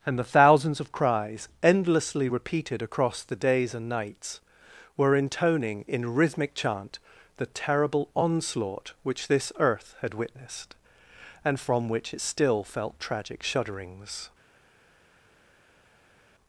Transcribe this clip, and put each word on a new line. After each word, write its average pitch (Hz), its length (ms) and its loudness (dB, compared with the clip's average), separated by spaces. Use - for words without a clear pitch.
And 135 120 -2
the 123 60 -2
thousands 147 560 6
of 139 120 -10
cries, 110 560 -2
endlessly 165 640 4
repeated 123 580 -4
across 120 400 0
the - 120 -8
days 127 400 2
and 117 140 -8
nights, 110 520 -8
were 139 200 4
intoning 139 720 0
in 120 260 -4
rhythmic 147 400 0
chant 101 440 -6
the 127 100 -4
terrible 147 680 0
onslaught 156 800 -2
which - 240 -4
this 139 320 0
earth 123 420 0
had - 120 -6
witnessed - 600 -10
and 139 160 0
from 120 260 0
which 113 260 -4
it - 80 -10
still 117 440 0
felt - 360 -8
tragic - 440 -8
shudderings. 98 840 -8